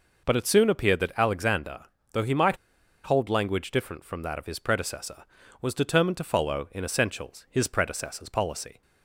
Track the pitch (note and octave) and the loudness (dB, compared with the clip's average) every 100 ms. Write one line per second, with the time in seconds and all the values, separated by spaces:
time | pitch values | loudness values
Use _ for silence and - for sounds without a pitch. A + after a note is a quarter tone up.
0 | _ _ - B2 - G3+ A3 F#3+ G#2+ F2+ | _ _ 0 0 4 4 4 4 4 4
1 | F2+ - A#2 F2+ A2+ G2 C#2+ C2 - _ | 2 2 0 2 0 0 -4 -12 -16 _
2 | _ A2 A2+ C#3 F3+ - _ _ _ _ | _ -4 0 2 2 0 _ _ _ _
3 | - C#3 G#2 A2 G2 F#2+ - C3 - D#2+ | 0 0 2 0 2 -2 0 -4 -4 -16
4 | - E2+ E2 D2+ - D#2+ - A2 - D2 | -10 -8 -6 -6 -8 -6 0 0 -2 -8
5 | - - - _ - - B2+ B2 C#3 E3 | -12 -16 -20 _ -20 -6 -6 -2 2 4
6 | F3+ F3+ - G2 D2 C#2+ D2+ F#2+ F2 - | 2 -2 0 0 2 -2 -4 -6 -4 0
7 | A2 - C#2+ - _ C3 A#2 - E2+ - | 0 -2 -12 -16 _ -2 0 0 -2 -4
8 | C#2+ - - - F#2 D2 - - _ _ | -10 -12 -4 -2 -2 -4 -12 -16 _ _